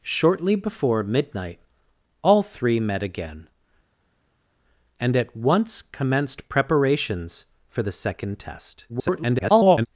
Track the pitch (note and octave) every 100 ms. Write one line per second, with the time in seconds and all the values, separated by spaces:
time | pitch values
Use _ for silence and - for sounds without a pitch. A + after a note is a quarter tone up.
0 | - - D#3+ F#3+ F3+ G#3+ G#3 - C3 A2
1 | G2+ B2 D3+ G2+ F2+ - _ _ _ _
2 | _ _ F3 G#3 G3 - A#2+ A#2 A2 G2
3 | G2 F#2 D#2+ D#2 D#2+ _ _ _ _ _
4 | _ _ _ _ _ _ _ _ _ _
5 | B2 B2 A2+ A#2 A#2+ F#3 A3 - - -
6 | C3+ C3+ C#3+ - - C#3 C3+ D#3 C3+ C#3+
7 | - F2+ E2+ - - _ _ - G2+ -
8 | G#2 - G2+ G2+ - - - - - A#2
9 | - F3+ A#2+ B2 - A3 G3 D#3 A#2